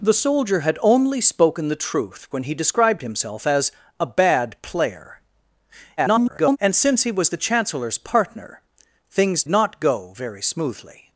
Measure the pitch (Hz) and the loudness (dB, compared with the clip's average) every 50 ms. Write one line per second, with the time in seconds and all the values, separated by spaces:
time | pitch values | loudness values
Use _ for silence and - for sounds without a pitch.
0 | 208 208 208 - - 285 285 285 262 196 196 175 143 156 156 - - 214 233 262 | 2 2 2 2 0 0 0 0 0 0 -2 0 0 -2 -2 2 4 4 6 6
1 | 262 269 277 262 - - - - 170 160 156 - 156 151 151 - - - - 151 | 4 0 0 0 -2 -2 4 4 4 4 4 -2 -4 -4 -4 -4 -6 -4 -2 -2
2 | 113 92 - - - _ - 131 127 135 151 139 156 - - 233 226 226 214 - | -2 -4 -10 -20 -14 _ -8 -6 -6 -6 -6 -2 -4 -2 2 4 4 4 2 -2
3 | 135 113 107 - - 110 104 107 - 151 143 143 135 - _ _ _ _ _ _ | -6 -8 -6 -6 -6 -6 -8 -4 -2 0 0 2 0 -2 _ _ _ _ _ _
4 | 170 127 - - 185 180 156 131 120 117 - _ - - - 170 160 117 92 80 | -6 -2 2 2 4 4 4 2 0 -2 -8 _ -16 -8 -4 -2 -2 -2 -4 -10
5 | - - - - _ _ _ _ _ _ _ _ _ _ - - - - _ - | -18 -20 -20 -20 _ _ _ _ _ _ _ _ _ _ -20 -20 -20 -14 _ -2
6 | 139 127 214 233 240 120 - - 160 185 277 - 202 196 180 - - 277 269 220 | 2 2 4 2 2 0 0 2 2 2 2 2 0 0 0 2 2 2 2 2
7 | - 240 208 185 170 - 175 - - - 226 233 214 - - 139 120 117 107 - | 0 -2 0 0 -2 -2 -2 -4 -2 -2 0 -2 -2 -2 -4 -6 -4 -6 -6 -8
8 | _ - - 233 190 - - 107 90 - - - _ _ _ _ - _ _ _ | _ 0 2 2 2 0 -6 -16 -16 -16 -20 -20 _ _ _ _ -20 _ _ _
9 | _ _ - - 196 196 185 156 - 143 180 214 220 202 - _ - 147 127 104 | _ _ 0 0 2 2 0 -2 -2 0 2 2 2 0 -2 _ 0 0 0 0
10 | 92 90 95 107 127 117 104 98 - - - 165 160 135 107 - - 80 - - | -6 -14 -12 -8 -8 -8 -8 -6 -8 -6 -4 -2 -4 -4 -4 -8 -14 -20 -20 -20
11 | - _ _ | -20 _ _